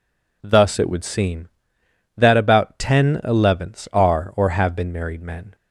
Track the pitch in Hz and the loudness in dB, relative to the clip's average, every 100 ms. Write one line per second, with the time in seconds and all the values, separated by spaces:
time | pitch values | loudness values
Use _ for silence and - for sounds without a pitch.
0 | _ _ _ _ 104 107 101 - - 87 | _ _ _ _ 2 4 4 0 -4 -4
1 | - - 95 82 82 _ _ _ _ _ | -6 -4 -4 -6 -14 _ _ _ _ _
2 | _ - 117 113 107 110 - _ - 135 | _ 2 4 4 4 2 2 _ 0 2
3 | 143 151 - 117 104 90 92 - - 101 | 2 -2 -2 2 2 0 -6 -14 -6 0
4 | 92 80 95 - 98 87 92 85 90 85 | 2 0 -4 -2 -2 0 -2 -2 -6 -6
5 | 82 82 85 85 104 _ _ | -8 -10 -12 -14 -16 _ _